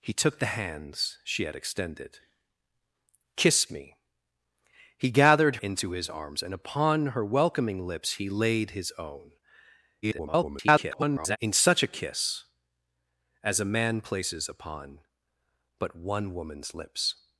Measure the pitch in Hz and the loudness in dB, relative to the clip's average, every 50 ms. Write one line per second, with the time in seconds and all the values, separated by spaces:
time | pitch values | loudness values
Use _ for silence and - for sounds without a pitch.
0 | - - 110 - - 156 - - 135 110 - 120 101 87 78 76 76 71 71 - | -4 -4 -2 2 2 0 2 2 -4 -2 -2 -4 -6 -6 -6 -8 -12 -12 -6 -6
1 | - - - _ _ - - - 92 76 - - - - - - 92 85 78 - | -6 -6 -6 _ _ -8 -4 -4 -4 -6 -6 -8 -10 -6 -4 -4 -4 -6 -6 -10
2 | 67 - - - _ _ _ _ _ _ _ _ _ _ _ _ _ _ _ _ | -14 -16 -18 -20 _ _ _ _ _ _ _ _ _ _ _ _ _ _ _ _
3 | _ _ _ _ _ _ _ - - 175 - - - - 82 73 69 69 _ _ | _ _ _ _ _ _ _ 4 4 6 6 4 0 0 -6 -12 -12 -16 _ _
4 | _ _ _ _ _ _ _ _ _ _ _ _ _ _ _ - - - _ _ | _ _ _ _ _ _ _ _ _ _ _ _ _ _ _ -20 -20 -20 _ _
5 | - 127 110 139 139 151 151 151 156 147 120 - - 101 98 - - 92 87 90 | -2 4 6 8 10 10 10 8 6 4 2 0 -4 -4 -4 -2 -4 -4 -4 -4
6 | 85 82 78 78 76 73 73 73 - 92 95 90 _ - - 143 151 156 156 156 | -6 -6 -8 -10 -10 -8 -8 -8 -6 -6 -8 -8 _ -6 -2 2 2 4 4 2
7 | 151 139 107 123 107 101 113 139 160 170 - - 123 110 98 92 90 90 85 80 | 0 0 0 -2 -2 2 4 4 4 4 2 0 0 0 -2 -2 -4 -4 -6 -4
8 | - - - - 101 98 98 104 113 113 113 110 110 101 87 98 87 - - - | -4 -6 -4 -4 -4 -2 0 2 2 4 4 2 0 -2 -4 -6 -6 -6 -8 -8
9 | 82 76 71 67 - - _ _ _ _ - - - - - _ _ _ _ _ | -10 -10 -10 -14 -16 -20 _ _ _ _ -20 -20 -20 -20 -20 _ _ _ _ _
10 | - 107 - - 80 73 73 - - 73 71 69 - 151 151 151 - 78 - - | -4 -4 -2 -4 -4 -2 0 0 0 -2 -8 -2 4 4 4 6 4 -2 -2 0
11 | 147 147 143 - 78 98 107 - 117 107 98 - - 180 175 - - - - - | 0 0 0 0 0 -2 -2 -2 -2 0 2 4 6 6 6 4 2 0 -2 -8
12 | - 76 - - - - - - - _ _ _ _ _ _ _ _ _ _ _ | -8 -6 -4 -4 -4 -4 -6 -8 -12 _ _ _ _ _ _ _ _ _ _ _
13 | _ _ _ _ _ _ _ _ - 104 98 - 104 98 107 113 113 113 113 110 | _ _ _ _ _ _ _ _ -4 -2 0 0 0 0 0 2 2 2 0 -2
14 | - - 107 95 90 - 87 82 - - - - - 82 78 73 71 69 69 71 | -2 -2 -4 -2 -2 -4 -6 -6 -8 -8 -10 -12 -10 -10 -10 -10 -12 -14 -18 -20
15 | _ _ _ _ _ _ _ _ _ _ _ _ _ _ _ _ - 87 - 85 | _ _ _ _ _ _ _ _ _ _ _ _ _ _ _ _ -8 -8 -6 -8
16 | 82 95 101 104 104 98 90 87 80 78 76 73 - - - 80 80 - _ - | -6 -4 -2 -2 -2 -4 -6 -8 -8 -8 -10 -12 -12 -12 -10 -10 -12 -10 _ -6
17 | - - - _ _ _ _ | -4 -4 -6 _ _ _ _